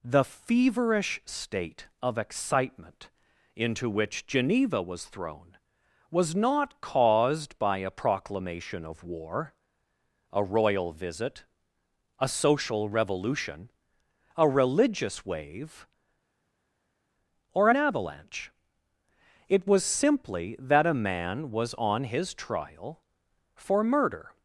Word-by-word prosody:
The 135 +2 +4
feverish 235 - +1
state 85 -2 -7
of - - -2
excitement - - -3 0.4
into 115 +1 -2
which 105 -1 -2
Geneva 210 - +2
was 90 -1 -9
thrown - - -12 0.5
was 175 -1 +1
not 280 +6 +1
caused 125 +5 +3
by 100 -2 +1
a 95 0 -5
proclamation 95 -2 -4
of 80 +1 -14
war, 80 -2 -7 0.8
a 100 - +2
royal 100 -3 +1
visit, 85 0 -7 0.7
a - - +1
social 115 -8 +1
revolution, 110 +4 -2 0.7
a 160 -1 +6
religious 140 - +2
wave, 95 - -10 1.7
or 205 +5 +6
an 235 +3 +8
avalanche. 290 0 -2 1.0
It 195 0 +3
was 195 -3 +6
simply 120 - +1
that 145 +4 +5
a 165 - +3
man 100 - -3
was 115 +1 -2
on 105 +5 0
his 135 +9 -3
trial - - -8 0.5
for 205 +2 +1
murder. 285 +5 +1
125 Hz, 105 wpm, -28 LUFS, -, 1.7 s, an